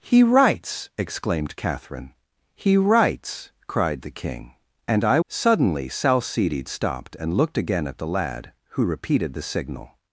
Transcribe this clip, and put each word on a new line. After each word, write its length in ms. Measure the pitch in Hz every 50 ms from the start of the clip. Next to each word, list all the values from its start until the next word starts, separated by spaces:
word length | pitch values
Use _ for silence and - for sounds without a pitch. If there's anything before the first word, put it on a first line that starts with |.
"He 220 | _ - 240 240 247
writes!" 640 | 233 240 262 277 208 135 87 - - - - - - _
exclaimed 580 | - 98 - - - - 110 87 80 76 73 -
Catherine. 580 | - - 92 71 64 - - 71 65 65 67 _ _ _ _ _ _ _ _ _
"He 200 | _ - 196 190
writes!" 760 | 196 190 196 220 233 196 107 71 62 - - - - - - _ _ _
cried 340 | - - 117 90 80 76 65
the 100 | - 76
king, 440 | - - - 78 64 58 58 60 _ _ _ _ _ _ _
"and 180 | - 110 107 104
I." 140 | 107 120 151 175 _
Suddenly 600 | - - - 233 226 180 139 98 78 71 67 65
Salcede 800 | - - - 139 127 127 - - - 120 101 85 73 67 65 -
stopped 480 | - - - 92 67 64 - - - -
and 140 | 80 80 87
looked 240 | 107 151 156 _ 120
again 280 | 90 80 98 87 76
at 120 | 69 65 -
the 80 | 80
lad, 460 | 80 90 98 87 69 60 60 - - _ _ _ _
who 140 | - - 117
repeated 500 | 90 80 76 - - 156 120 87 73 64
the 80 | 73
signal. 560 | 76 - - 95 69 67 67 58 55 - _ _ _ _